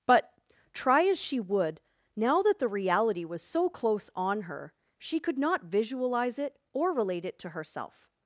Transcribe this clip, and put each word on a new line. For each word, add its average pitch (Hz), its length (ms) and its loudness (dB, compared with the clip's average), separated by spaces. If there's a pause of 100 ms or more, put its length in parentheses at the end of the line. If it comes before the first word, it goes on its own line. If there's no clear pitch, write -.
But, - 280 4 (400)
try 269 320 4
as 392 140 2
she - 200 -4
would, 185 400 0 (360)
now 254 260 2
that 403 180 4
the 254 80 0
reality 190 580 2
was 165 160 -8
so 349 280 0
close 220 460 -2
on 196 280 -2
her, 147 300 -10 (240)
she - 220 -4
could 302 200 -2
not 302 240 0
visualize 240 760 -2
it 277 200 -6 (160)
or 330 180 0
relate 185 340 -2
it - 140 -8
to 175 100 -12
herself. 156 580 -10 (180)